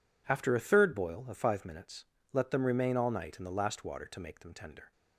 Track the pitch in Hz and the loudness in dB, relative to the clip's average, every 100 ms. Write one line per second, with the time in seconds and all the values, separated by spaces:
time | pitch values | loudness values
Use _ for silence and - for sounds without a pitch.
0 | _ _ - 135 - 120 - 202 202 117 | _ _ -2 0 2 0 6 6 6 2
1 | 85 87 127 98 123 101 92 80 - - | -4 -4 -10 0 0 0 -6 -12 -14 -18
2 | - _ _ 135 127 139 131 123 127 123 | -18 _ _ -2 0 2 2 2 2 2
3 | 120 107 80 - 92 95 104 - 85 67 | 0 -2 -6 -8 -4 0 -2 -2 -8 -8
4 | - - 82 - 85 - 78 71 - _ | -10 -10 -12 -12 -18 -14 -14 -16 -20 _
5 | _ | _